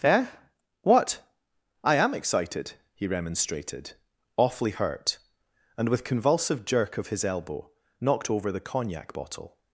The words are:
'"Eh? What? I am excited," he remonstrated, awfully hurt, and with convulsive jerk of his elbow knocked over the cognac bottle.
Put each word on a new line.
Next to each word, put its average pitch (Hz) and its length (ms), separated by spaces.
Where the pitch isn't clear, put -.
'"Eh? 202 220
What? - 400
I 147 120
am 160 180
excited," - 600
he 101 120
remonstrated, 85 880
awfully 123 340
hurt, - 480
and 117 120
with 120 160
convulsive 131 600
jerk 117 340
of 104 100
his 104 160
elbow 87 460
knocked 131 300
over 104 220
the 95 80
cognac 104 560
bottle. - 440